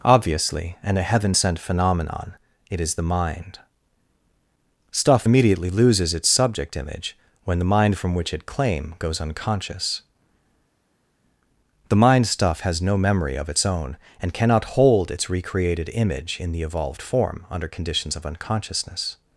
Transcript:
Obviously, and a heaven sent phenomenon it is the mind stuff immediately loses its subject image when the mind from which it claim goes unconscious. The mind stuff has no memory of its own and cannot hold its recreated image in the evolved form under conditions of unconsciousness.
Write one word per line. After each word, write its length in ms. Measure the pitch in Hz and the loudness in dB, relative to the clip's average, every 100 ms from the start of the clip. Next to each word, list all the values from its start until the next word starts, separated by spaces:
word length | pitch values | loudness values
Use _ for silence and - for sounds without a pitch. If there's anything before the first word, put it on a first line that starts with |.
Obviously, 720 | 117 123 104 78 - 78 85 - | 6 4 4 -2 -2 -6 -10 -8
and 160 | 101 95 | -2 -2
a 60 | |
heaven 320 | 90 113 104 | 2 0 2
sent 240 | 92 95 82 | 0 0 -2
phenomenon 760 | - 90 92 87 76 - - - _ _ _ | -2 0 2 0 -2 -8 -12 -16 _ _ _
it 100 | 90 | -6
is 140 | 80 | -4
the 80 | - | -2
mind 560 | 85 87 85 87 90 - _ _ _ _ _ _ _ _ _ _ _ _ _ | -2 -2 -2 -6 -12 -18 _ _ _ _ _ _ _ _ _ _ _ _ _
stuff 360 | - - 127 | -2 4 4
immediately 440 | 120 127 117 90 90 | 6 6 6 2 0
loses 460 | 98 123 101 85 | 4 4 4 0
its 120 | 82 - | 0 0
subject 480 | - 127 104 71 | 2 2 -2 -8
image 400 | - 71 69 - - _ _ | -8 -8 -10 -12 -16 _ _
when 160 | - 87 | -2 0
the 60 | |
mind 320 | 90 104 107 95 | 2 4 4 2
from 180 | 92 | -2
which 180 | 87 85 | -2 -4
it 120 | 76 | -8
claim 500 | - - 131 80 76 80 | -8 -2 0 -2 -6 -6
goes 240 | 82 78 | -6 -4
unconscious. 800 | 78 76 - 104 - 92 - - _ _ _ _ _ _ _ _ _ _ _ _ _ _ _ _ _ _ _ | -6 -6 -4 -4 -6 -8 -6 -8 _ _ _ _ _ _ _ _ _ _ _ _ _ _ _ _ _ _ _
The 60 | |
mind 320 | 101 120 131 113 | 6 8 6 2
stuff 340 | - 92 80 | 0 0 0
has 200 | 95 82 | -2 -2
no 160 | 92 101 | 0 2
memory 380 | 98 101 73 | 2 2 0
of 140 | 65 78 | -4 -4
its 160 | 76 | -2
own 320 | 101 87 69 69 _ - | -2 -2 -6 -10 _ -8
and 120 | 87 | -6
cannot 320 | - 117 113 | 0 4 4
hold 440 | - - 135 110 85 | 2 4 6 4 0
its 200 | - - | -6 -4
recreated 600 | 90 - 95 87 82 80 | -4 -2 0 0 0 -2
image 500 | 113 107 69 82 - | 0 0 -2 -6 -8
in 120 | 87 | -4
the 120 | 82 | -4
evolved 380 | 78 82 71 - | -4 -4 -6 -8
form 440 | - 127 107 - - | -4 -2 -2 -4 -10
under 180 | 90 82 | -8 -8
conditions 480 | - 82 80 78 | -6 -4 -4 -6
of 100 | 80 | -8
unconsciousness. 920 | 76 76 - 110 - - - - - - _ | -8 -10 -4 -4 -4 -8 -8 -10 -10 -12 _